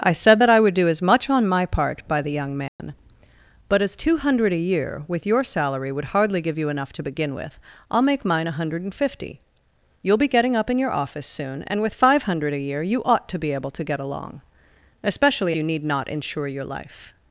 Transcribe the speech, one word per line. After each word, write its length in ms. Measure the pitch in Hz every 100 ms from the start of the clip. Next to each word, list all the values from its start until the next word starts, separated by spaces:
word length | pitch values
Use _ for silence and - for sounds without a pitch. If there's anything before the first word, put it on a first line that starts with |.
I 100 | 185
said 280 | 170 220 214
that 100 | 240
I 120 | 226
would 140 | 214
do 120 | 180 175
as 140 | 160
much 280 | 180 240 -
on 180 | 269 208
my 180 | 180
part 420 | 180 - 139 135 -
by 140 | 151
the 100 | 143
young 260 | 147 139 139
man; 360 | 139 - - - - _ - _ _ _ _
but 140 | 196
as 160 | 196 -
two 220 | 311 330
hundred 340 | 277 254 214
a 140 | 175 175
year, 360 | 175 127 - 147
with 180 | 175 202
your 160 | 233
salary, 480 | 269 175 143 135 135
would 240 | 139 147
hardly 260 | 202 208 185
give 160 | 165 156
you 120 | 151
enough 240 | 147 135
to 100 | -
begin 320 | 151 139 151
with, 240 | 123 139 - - - _
I'll 100 | 226
make 220 | 269 277
mine 240 | 202 160 165
a 60 |
hundred 300 | 147 160 165
and 120 | 190
fifty. 460 | - 190 - - - _ _ _ _ _ _
You'll 160 | 185 214
be 120 | 285
getting 260 | 240 247
up 140 | 233 214
in 100 | 254
your 140 | 269
office 340 | - 139 151 -
soon, 380 | - 139 135 -
and 140 | 208
with 120 | 214
five 300 | - 254 285
hundred 300 | 214 170 147
a 60 | 143
year 220 | 139 143
you 220 | 175 240
ought 240 | - 233 -
to 120 | 175
be 120 | 156
able 200 | 139 139
to 120 | -
get 160 | 151 143
along; 400 | 139 143 - 143 _ _ _ _ _ _
especially 540 | 202 - 277 - 180 156
you 80 |
need 200 | 156 160
not 240 | 151 139 -
insure 380 | 151 - 156 143
your 200 | 135 135
life. 500 | 143 - - - _ _